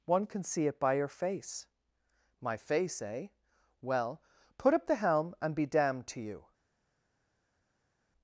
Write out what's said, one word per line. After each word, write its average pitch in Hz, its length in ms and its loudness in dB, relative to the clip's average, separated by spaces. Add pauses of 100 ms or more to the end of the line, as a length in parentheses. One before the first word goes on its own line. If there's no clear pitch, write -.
"One 185 200 2
can 202 180 -6
see 156 220 0
it 143 140 0
by 131 140 4
your 143 140 2
face." - 600 -6 (720)
"My 117 180 -4
face, 160 460 -2
eh?... 120 240 -8 (540)
Well, 127 420 -2 (340)
put 277 160 6
up 330 140 0
the 311 80 4
helm 170 480 2
and 156 100 -2
be 147 140 0
damned 135 400 0
to - 140 -10
you." 104 260 -10 (1800)